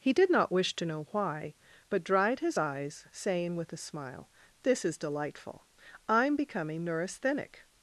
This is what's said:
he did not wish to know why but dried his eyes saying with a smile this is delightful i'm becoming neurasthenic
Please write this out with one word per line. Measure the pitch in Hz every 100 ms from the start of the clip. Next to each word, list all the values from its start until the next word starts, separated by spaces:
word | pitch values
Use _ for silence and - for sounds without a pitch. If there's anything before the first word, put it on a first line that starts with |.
he | 262
did | 269 381
not | 277 165
wish | 180 180 -
to |
know | 170 156 151
why | 208 190 151 151 - - - _
but | 196
dried | 165 190 202 269
his | 339
eyes | 240 156 139 143 - -
saying | - 214 180 175 175
with | 165
a | 160
smile | - 156 135 90 - _ - _
this | 269 247
is | 180 156
delightful | 151 147 147 - - - _ _ - - -
i'm | 226 269 294
becoming | 285 202 156 160
neurasthenic | 170 165 185 - 262 285 - - - _